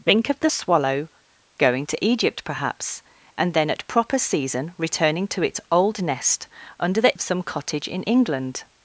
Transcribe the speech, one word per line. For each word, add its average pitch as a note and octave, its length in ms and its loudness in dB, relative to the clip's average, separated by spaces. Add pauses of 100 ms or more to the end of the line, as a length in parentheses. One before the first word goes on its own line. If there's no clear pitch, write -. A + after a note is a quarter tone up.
Think A3 280 4
of C4+ 80 -2
the D#4 100 2
Swallow D3 600 0 (480)
going C3+ 300 2
to - 180 -2
Egypt A3+ 400 0
perhaps, - 560 -6 (340)
and F3 180 0
then D#3 160 2
at - 160 -4
proper - 320 0
season C#3 600 -2
returning E3 500 0
to - 140 -4
its - 180 -2 (100)
old G3 320 2
nest - 460 -2 (320)
under F#3 220 0
the - 160 4
of - 80 -12
some F3+ 220 -2
cottage - 440 -6
in - 180 -6
England. D3+ 600 0 (200)